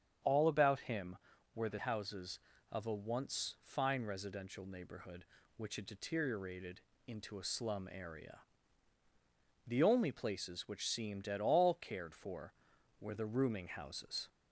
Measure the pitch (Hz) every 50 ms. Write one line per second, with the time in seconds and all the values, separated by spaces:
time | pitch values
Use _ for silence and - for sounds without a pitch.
0 | _ _ _ _ _ 139 139 143 156 165 151 151 147 139 139 - - - 117 104
1 | 90 90 92 - _ - - _ _ _ _ 113 113 110 104 101 - 131 117 107
2 | 101 - 104 95 90 92 - - _ - - - _ _ - 110 107 113 107 104
3 | 101 110 117 127 139 - - - - - - _ _ - - 143 135 135 135 131
4 | 117 107 98 95 98 101 92 98 95 95 - - 92 98 95 90 90 85 87 85
5 | - 95 87 87 - _ - - _ _ _ - 110 104 - - 101 - 107 -
6 | - - 165 160 156 135 113 101 95 92 92 92 92 90 90 - _ _ _ _
7 | _ - 120 107 - - 107 98 92 - - - 120 113 104 98 95 - - 95
8 | 92 85 80 78 80 80 - - - _ _ _ _ _ _ _ _ _ _ _
9 | _ _ _ _ _ _ _ _ _ _ _ _ _ 117 117 127 151 202 240 254
10 | 220 147 - - - 113 101 90 - - 90 87 - - 104 - - - - -
11 | 113 104 101 98 98 107 101 98 104 120 143 175 180 180 170 - - - 110 92
12 | 87 80 - - - 101 92 78 76 - _ _ _ _ _ _ _ _ _ _
13 | 101 107 110 104 110 107 110 127 135 127 110 98 90 87 - 95 76 71 76 -
14 | - - - - - - _ _ _ _